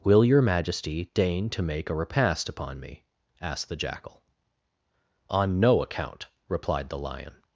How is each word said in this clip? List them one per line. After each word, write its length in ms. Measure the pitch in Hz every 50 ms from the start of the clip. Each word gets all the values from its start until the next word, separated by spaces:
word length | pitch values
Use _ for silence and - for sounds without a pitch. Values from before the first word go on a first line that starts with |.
| _
Will 220 | 98 104 107 117
your 160 | 120 135 143
Majesty 720 | 131 104 90 87 82 87 85 - - 80 78 82 87 - _
deign 380 | 110 95 90 87 90 104 113
to 100 | - -
make 260 | 90 82 76 76 78
a 60 | - 85
repast 560 | 78 82 - - 139 131 95 78 - - -
upon 300 | - - 76 69 69 67
me?" 240 | 64 64 - - _ _ _ _ _ _ _ _
asked 280 | - 85 71 - - _
the 60 | 82
Jackal." 480 | 80 85 65 67 - - - - _ _ _ _ _ _ _ _ _ _ _ _ _ _ _ _ _ _ _ _ _ _ _
On 300 | 98 98 98 95 92 92
no 240 | 104 123 123 82 69
account!" 420 | - - - 78 73 - - - _ _ _ _ _
replied 400 | 92 82 - - 80 71 69 69
the 80 | 71
Lion. 360 | 69 69 67 65 69 67 - - _ _ _ _